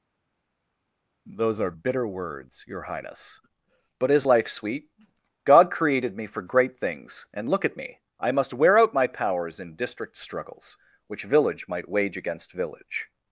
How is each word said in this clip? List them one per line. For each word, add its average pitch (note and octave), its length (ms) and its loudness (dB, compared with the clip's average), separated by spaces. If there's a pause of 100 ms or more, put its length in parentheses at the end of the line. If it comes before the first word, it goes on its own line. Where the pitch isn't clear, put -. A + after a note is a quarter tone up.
(1300)
"Those G#2+ 300 -2
are F#2+ 140 0
bitter B2 360 -4
words, D#2+ 600 -10
your F#2 160 -10
highness." C2+ 580 -10 (580)
"But C3 120 2
is C#3 160 6
life A#2+ 240 6
sweet? A#2+ 420 -6 (540)
God E3+ 260 8
created B2+ 460 -2
me A2 100 -8
for G#2 160 -8
great B2+ 340 2
things, D2 560 -6
and A2 160 -6
look F#3+ 160 0
at - 120 -2
me; - 240 -14 (180)
I B2 140 -2
must C3+ 200 0
wear D#3+ 240 4
out A3 160 4
my C3 140 2
powers F2+ 540 -4
in E2 160 -14
district - 400 -8
struggles, - 600 -10 (300)
which G#2 160 -10
village G#2 460 2
might F2 200 -6
wage G2 280 0
against E2+ 340 -8
village. - 580 -8 (240)